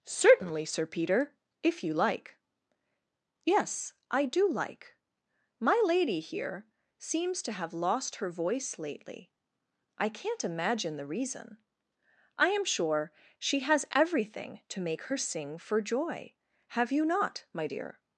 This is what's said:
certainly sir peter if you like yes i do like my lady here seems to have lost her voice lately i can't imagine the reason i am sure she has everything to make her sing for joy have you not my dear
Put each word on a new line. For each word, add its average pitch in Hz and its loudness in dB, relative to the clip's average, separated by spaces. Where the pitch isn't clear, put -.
certainly 175 6
sir 160 -2
peter 185 2
if 339 0
you 156 -2
like 180 0
yes - 0
i 277 2
do 359 2
like - -6
my 302 4
lady 330 2
here 165 -8
seems 359 -4
to - -6
have 180 -6
lost 180 -2
her 185 -4
voice 175 -4
lately - -10
i 214 0
can't 415 -6
imagine 170 -2
the 143 -8
reason 214 -6
i 311 4
am 403 2
sure 156 0
she - 0
has 285 2
everything 294 0
to 196 -6
make 165 -4
her 269 -4
sing 156 -6
for 214 0
joy 233 -4
have 240 0
you 302 2
not 339 0
my 160 -4
dear - -8